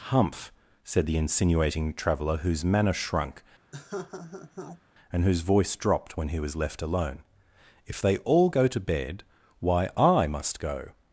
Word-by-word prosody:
'Humph!' - - 0 0.3
said - - 0
the 80 0 -1
insinuating 80 -1 +1
traveller, 80 +2 -1
whose 85 -1 -2
manner 100 +2 +3
shrunk, - - -3 1.7
and 90 -1 0
whose 90 -3 +3
voice 95 +2 +3
dropped - - -1
when 75 -2 -4
he 80 - -4
was 75 0 -6
left 75 -1 -4
alone. 80 -3 -3 0.6
'If - - -8
they 95 -1 +3
all 170 +8 +4
go 130 -6 +4
to 125 -2 -3
bed, 80 -8 -4 0.4
why 90 +1 +1
I 170 - +5
must 75 -1 -3
go. - - -7
85 Hz, 145 wpm, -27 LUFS, 80-95 Hz, 1.7 s, I